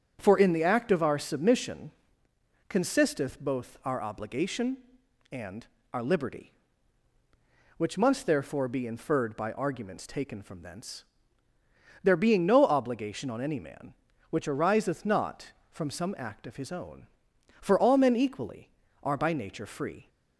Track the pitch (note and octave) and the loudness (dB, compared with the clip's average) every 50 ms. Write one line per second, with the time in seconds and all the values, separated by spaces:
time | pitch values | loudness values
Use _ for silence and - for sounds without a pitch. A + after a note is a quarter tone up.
0 | _ _ _ - - G#3 G3 F3+ G3 F#3 E3 D#3+ D#3+ F3 G#3 - - - G3 E3 | _ _ _ 2 6 6 8 8 6 4 4 2 2 2 2 2 2 2 2 4
1 | E3 D3+ D3 C#3+ - - - C3 D#3 G#3+ B3+ A#3+ - - E2+ C#2 F#2 D3+ _ _ | 4 2 2 0 -2 -6 -4 2 4 4 4 4 0 -8 -10 -12 -12 -16 _ _
2 | _ _ _ _ _ _ _ _ _ _ _ _ _ _ - F#3+ F3 - - D4 | _ _ _ _ _ _ _ _ _ _ _ _ _ _ -2 -2 -2 2 2 2
3 | D4+ - - - C#3 B2 - - C#3 C#3+ C3+ B2+ A#2 - - - _ C3+ C3 B2 | 2 2 2 -4 -6 -6 -6 -6 -4 -2 -2 -2 -4 -10 -20 -10 _ -6 -4 -4
4 | G#2 G#2+ G2+ F2+ G#2 G#2 - B2+ F3 G3 - - A#3+ B3+ C4 C4 - _ _ _ | -6 -8 -8 -10 -10 -6 -4 -4 -2 -2 -2 -2 -2 -2 -4 -6 -12 _ _ _
5 | _ _ _ _ _ _ - B2+ A2 F#2+ F#2 A#2 - _ _ _ _ _ - B2 | _ _ _ _ _ _ -12 -10 -10 -10 -10 -12 -16 _ _ _ _ _ -8 -6
6 | A#2 C3 F#3 C#3+ C#3 G#2+ - - - _ _ _ _ _ _ _ _ _ _ _ | 0 0 0 0 -2 -8 -10 -12 -18 _ _ _ _ _ _ _ _ _ _ _
7 | _ _ _ _ _ _ _ _ _ _ _ _ _ _ _ _ E3 D#3+ - F3+ | _ _ _ _ _ _ _ _ _ _ _ _ _ _ _ _ -4 -4 0 2
8 | A3 C4+ C4+ - - - D#3+ C#3+ C#3 - - C#3+ C3 B2 A#2+ C3+ B2 A2+ A2+ A2+ | 2 2 2 0 0 0 0 0 0 -2 -4 -4 -2 -2 -4 -6 -6 -6 -8 -10
9 | - - D3+ C3+ A#2+ A2 A2 - G#2+ A2 - - C3+ C#3+ C3+ A#2 A2 F#2 F2+ E2+ | -2 0 0 0 0 -2 -4 -6 -6 -6 -4 -4 -4 -4 -4 -6 -10 -12 -12 -14
10 | - - - D3 C3+ - A2+ G2+ F2+ - G2+ F2 F2 F2+ E2+ G#2+ - - - - | -14 -10 -8 -8 -8 -6 -10 -14 -12 -14 -16 -16 -16 -16 -16 -16 -16 -16 -16 -16
11 | _ _ _ _ _ _ _ _ _ _ _ _ _ _ _ _ _ - - - | _ _ _ _ _ _ _ _ _ _ _ _ _ _ _ _ _ -20 -20 0
12 | - F#3+ F#3 D#3+ F#3+ A3+ A3+ F#3 E3+ F3 A#3 C#4 D4 - D3+ C#3 A2 A#2 B2 G#2 | 4 4 4 6 6 4 4 4 4 6 6 6 6 6 4 0 0 -2 -6 -6
13 | A2 G#2 G2 - - C3 A2+ A2+ B2+ D3+ D#3 A#2+ E2 C#2 G1+ G1+ - - - _ | -6 -8 -8 -8 -8 -8 -6 -6 -4 -4 -6 -6 -8 -12 -16 -18 -20 -20 -20 _
14 | _ _ _ _ _ _ - D#3+ - D#3+ C#3 C3+ D#3+ F#3 G#3 A3 G#3 G3 D#3+ - | _ _ _ _ _ _ -4 -2 -2 -2 0 2 2 4 4 2 2 0 -4 -4
15 | - G#3 G#3 E3 G#2 D#2 - - - - _ _ _ _ _ - E3 C#3+ - - | -2 0 0 0 0 -2 -8 -12 -20 -20 _ _ _ _ _ -6 -6 -6 -4 -4
16 | F3 F#3 G3+ - B2+ A2 G#2+ - - C3+ - - C3+ - F3+ F3+ A2+ E2 C#2 C2+ | -6 -6 -6 -6 -10 -10 -10 -12 -16 -16 -12 -12 -12 -10 -10 -12 -12 -12 -16 -18
17 | - _ _ _ _ _ _ _ _ _ _ - - - G3 - G#3 A#3 C4+ C#4 | -20 _ _ _ _ _ _ _ _ _ _ -10 2 2 4 6 6 6 6 6
18 | C4 B3+ A#3+ A3 C#4 - - - A#2+ - - - - _ _ _ _ _ _ _ | 6 6 6 4 2 0 0 -6 -8 -8 -10 -16 -20 _ _ _ _ _ _ _
19 | - C#3 C#3+ A#2+ D3+ E3 E3+ C#3 G#2 F#2+ - - G#2+ - - - D3 G2+ D2 - | -4 -4 -2 0 0 0 0 -2 -4 -8 -10 -12 -14 -14 -10 -8 -8 -8 -8 -12
20 | - _ _ _ _ _ _ | -20 _ _ _ _ _ _